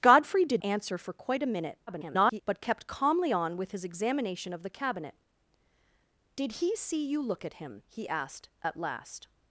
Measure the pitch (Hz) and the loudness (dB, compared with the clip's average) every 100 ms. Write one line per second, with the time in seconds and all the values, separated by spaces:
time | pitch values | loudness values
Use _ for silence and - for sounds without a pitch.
0 | 254 269 294 392 330 226 202 208 - 180 | 10 10 8 2 2 2 0 -2 -2 -8
1 | - - - 254 269 190 160 - - 175 | -8 -8 -4 -2 -2 -2 -4 -8 -12 -10
2 | 147 185 214 214 - 196 - 226 - - | -2 4 4 4 -4 -4 -2 -4 -4 0
3 | 277 339 349 190 165 175 190 196 180 170 | 2 4 2 2 0 -2 -6 -6 -8 -4
4 | 220 285 214 180 190 175 190 - 269 190 | -2 0 -2 -4 -8 -8 -10 -6 -4 -4
5 | 147 _ _ _ _ _ _ _ _ _ | -8 _ _ _ _ _ _ _ _ _
6 | _ _ _ - 269 - 349 453 - 311 | _ _ _ -6 -6 -2 -2 -2 -4 -4
7 | 285 294 254 - 165 - 147 101 _ - | -2 -2 -2 -4 -6 -10 -12 -12 _ -12
8 | - 156 135 - - _ 165 160 165 127 | -4 -2 -4 -10 -20 _ -6 -4 -6 -6
9 | - - - _ _ | -10 -18 -20 _ _